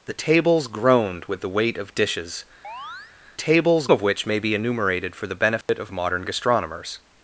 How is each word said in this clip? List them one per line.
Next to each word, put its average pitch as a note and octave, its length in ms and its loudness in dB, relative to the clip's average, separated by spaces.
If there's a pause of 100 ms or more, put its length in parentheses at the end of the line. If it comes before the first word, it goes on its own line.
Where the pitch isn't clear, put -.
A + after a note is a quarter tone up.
The - 80 -10
tables D#3+ 540 2
groaned A2 580 2
with F#2+ 160 -4
the G2 80 -4
weight G#2+ 280 0
of G2 160 -10
dishes, F2 520 -2 (880)
tables D#3+ 580 2
of B2 100 6
which G2+ 240 0
may G#2+ 140 0
be G#2+ 160 -2
enumerated G2+ 600 -2
for - 120 -8
the F#2 80 -6
benefit A2 420 0
of G2+ 140 -10
modern F2+ 320 -2
gastronomers. F#2 760 -2 (240)